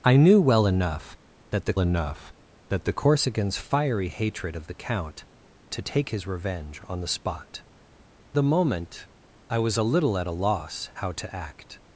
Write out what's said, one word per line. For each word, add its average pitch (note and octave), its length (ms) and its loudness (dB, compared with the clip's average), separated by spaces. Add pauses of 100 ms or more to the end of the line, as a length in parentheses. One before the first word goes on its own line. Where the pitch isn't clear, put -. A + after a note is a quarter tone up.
I B2+ 140 6
knew F#3 240 8
well A#2 240 6
enough F#2 500 0 (360)
that G#2 140 -2
the F2 140 0
enough E2+ 520 0 (380)
that F#2+ 140 -2
the G2+ 100 0
Corsican's A#2 640 0
fiery B2+ 500 0
hatred F2 480 -4
of D#2 120 -10
the - 60 -10
count F2+ 520 -6 (420)
to - 140 -8
take - 280 -2
his G2+ 160 -6
revenge F2 640 -6
on F2+ 140 -6
the F2 60 -6
spot, - 540 -8 (680)
the C#3+ 120 2
moment C#3 640 0 (420)
I A#2 80 -2
was A2+ 180 0
a A2+ 80 0
little A#2+ 360 2
at F2 80 -4
a F2 40 -4
loss F2+ 680 -4
how F#2 160 -6
to - 220 -10
act. - 440 -14 (160)